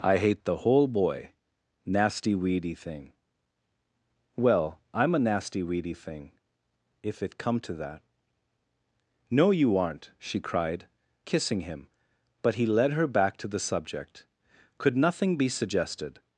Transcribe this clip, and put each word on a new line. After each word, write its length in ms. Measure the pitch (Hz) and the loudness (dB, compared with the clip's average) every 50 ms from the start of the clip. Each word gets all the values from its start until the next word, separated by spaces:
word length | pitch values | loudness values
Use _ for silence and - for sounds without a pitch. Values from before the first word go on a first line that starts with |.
| - | 4
"I 140 | 92 98 | 2 2
hate 280 | 90 101 104 104 - _ | 4 4 2 0 0 _
the 120 | 95 87 | -4 -4
whole 300 | 82 - 113 127 143 143 | 0 2 4 4 4 4
boy. 440 | 135 117 101 95 82 71 62 - - _ _ _ _ _ _ _ _ _ _ _ | 2 2 0 0 0 0 -4 -10 -16 _ _ _ _ _ _ _ _ _ _ _
Nasty 480 | - 92 101 104 107 - - - 110 101 | 0 2 2 2 2 0 -2 -2 0 0
weedy 400 | 92 90 92 92 92 82 85 82 | 2 2 0 0 0 -2 -4 -8
thing." 400 | - - 85 78 73 69 69 _ _ _ _ _ _ _ _ _ _ _ _ _ _ _ _ _ _ _ _ _ _ _ _ _ | -8 -10 -12 -12 -12 -14 -18 _ _ _ _ _ _ _ _ _ _ _ _ _ _ _ _ _ _ _ _ _ _ _ _ _
"Well, 440 | - 120 123 107 87 78 80 82 _ _ _ - | 2 4 4 6 4 2 0 -6 _ _ _ -2
I'm 200 | 110 127 160 175 | 0 0 2 2
a 60 | 156 | 2
nasty 420 | 123 110 104 98 - - - 98 | 2 2 0 0 -2 -4 -6 -6
weedy 320 | 90 85 87 87 82 87 82 | -4 -2 -2 -4 -4 -6 -10
thing, 380 | - - 85 80 76 71 69 _ _ _ _ _ _ _ _ _ _ _ _ _ _ - | -10 -12 -12 -12 -12 -14 -18 _ _ _ _ _ _ _ _ _ _ _ _ _ _ -8
if 180 | 107 104 - | -8 -6 -6
it 160 | 101 92 - | -8 -8 -8
come 220 | - - 120 117 117 | -6 -4 -2 -2 -2
to 120 | - - 87 | -4 -8 -10
that." 260 | 78 76 71 78 78 _ _ _ _ _ _ _ _ _ _ _ _ _ _ _ _ _ _ _ _ _ _ _ _ _ _ | -8 -8 -10 -10 -14 _ _ _ _ _ _ _ _ _ _ _ _ _ _ _ _ _ _ _ _ _ _ _ _ _ _
"No, 220 | 120 131 165 202 | 4 4 4 4
you 260 | 196 170 143 120 98 | 4 4 4 4 4
aren't," 340 | 92 90 82 76 - - - _ | 2 0 0 -4 -8 -16 -20 _
she 220 | _ - - - 101 | _ -12 -6 -6 -6
cried, 480 | - - - 90 82 82 85 90 - _ _ _ _ _ _ _ _ | -6 -2 -2 -2 -2 -2 -4 -6 -10 _ _ _ _ _ _ _ _
kissing 360 | - - 160 - - 117 98 | -2 -2 -2 0 -2 -4 -4
him. 260 | 80 87 80 69 69 _ _ _ _ _ _ _ _ _ _ _ | -4 -6 -12 -12 -14 _ _ _ _ _ _ _ _ _ _ _
But 140 | - 117 101 | 0 0 2
he 120 | 117 120 | 2 0
led 280 | 110 107 110 127 143 147 | 2 4 4 2 2 0
her 140 | 156 165 | -2 -2
back 300 | 143 110 104 95 98 - - | 0 2 2 2 2 -2 -6
to 100 | - 107 | -10 -8
the 100 | 101 92 | -6 -6
subject. 680 | - - - 85 76 - - 73 71 _ _ - _ _ _ _ _ _ _ _ _ _ _ | -4 -4 -4 -4 -4 -6 -10 -10 -12 _ _ -20 _ _ _ _ _ _ _ _ _ _ _
Could 180 | _ - 143 123 | _ -2 0 2
nothing 420 | 131 147 170 175 - 202 190 180 | 2 2 0 0 0 0 0 2
be 120 | 147 135 127 | 0 0 -2
suggested? 720 | - - 117 92 101 92 82 - - - 78 71 - - _ _ _ | 0 -4 -4 -2 0 -2 -2 -2 -6 -10 -10 -12 -12 -18 _ _ _